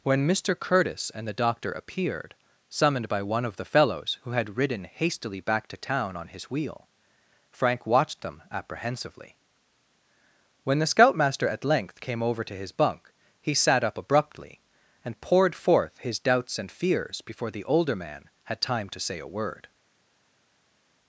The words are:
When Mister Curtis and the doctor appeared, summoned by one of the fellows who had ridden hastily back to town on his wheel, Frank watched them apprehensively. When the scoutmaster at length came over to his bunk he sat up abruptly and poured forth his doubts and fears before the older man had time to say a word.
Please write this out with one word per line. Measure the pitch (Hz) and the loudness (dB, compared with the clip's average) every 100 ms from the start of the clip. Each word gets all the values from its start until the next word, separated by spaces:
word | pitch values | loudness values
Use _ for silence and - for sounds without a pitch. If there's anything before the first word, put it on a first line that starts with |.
When | 139 135 | 2 2
Mister | 139 190 - | 2 0 0
Curtis | 180 - 185 135 78 - | -4 2 2 2 -2 -10
and | 113 110 | -8 -8
the | |
doctor | 101 120 117 101 | 0 0 0 -6
appeared, | - - - 175 85 - - _ _ _ | -8 -8 -4 -4 -4 -10 -18 _ _ _
summoned | - 151 131 110 | 2 2 2 -2
by | 101 | -4
one | 101 113 | -2 -2
of | 120 - | -4 -8
the | |
fellows | 95 151 139 80 - - | 2 4 4 0 -6 -8
who | 123 | -4
had | 120 107 101 | -4 -2 -2
ridden | 139 110 | -2 -2
hastily | 90 - 165 - 113 98 | -8 -4 -4 -4 -8 -6
back | 98 110 - | -2 -2 -2
to | 98 | -14
town | - 135 104 90 | -4 -4 -4 -8
on | 85 | -12
his | 92 | -14
wheel, | - 139 135 - _ _ _ _ _ _ _ | -8 -6 -6 -8 _ _ _ _ _ _ _
Frank | - 123 123 - | 0 0 0 2
watched | 123 151 - | 2 2 -6
them | 90 76 - | -10 -12 -10
apprehensively. | 98 - 85 120 123 82 - - _ _ _ _ _ _ _ _ _ _ _ _ _ | -10 -10 -8 -6 -6 -10 -16 -20 _ _ _ _ _ _ _ _ _ _ _ _ _
When | - 143 | 0 0
the | 160 | 2
scoutmaster | - 247 220 139 - 113 | 8 8 8 0 2 -2
at | 107 135 | -2 0
length | 151 92 - | 0 0 -10
came | - 117 | -6 -2
over | 117 113 | -2 -2
to | 110 95 | -6 -8
his | 95 | -10
bunk | - 143 80 _ _ _ _ | 0 0 0 _ _ _ _
he | - | -2
sat | 143 - 127 | 2 4 4
up | 113 92 | 2 -4
abruptly | 90 143 147 - 71 - _ _ _ _ | 2 2 2 -14 -18 -20 _ _ _ _
and | 123 - | -12 -12
poured | - 185 185 | 2 4 4
forth | - - 147 80 - | 2 4 4 2 -6
his | 127 110 | -6 -2
doubts | 131 127 - - | 2 2 0 -8
and | 95 | -8
fears | - 180 135 - - | -4 0 0 -2 -10
before | - 110 113 | -14 -8 -8
the | 101 | -6
older | - 156 156 101 | 2 2 2 -2
man | 82 71 - _ | -6 -12 -18 _
had | - 113 | -8 -6
time | - 120 98 | -2 -2 -4
to | - | -8
say | - 87 | -8 -6
a | 67 | -6
word. | 95 104 - - _ _ _ _ _ _ _ _ _ _ _ _ _ | -6 -6 -8 -18 _ _ _ _ _ _ _ _ _ _ _ _ _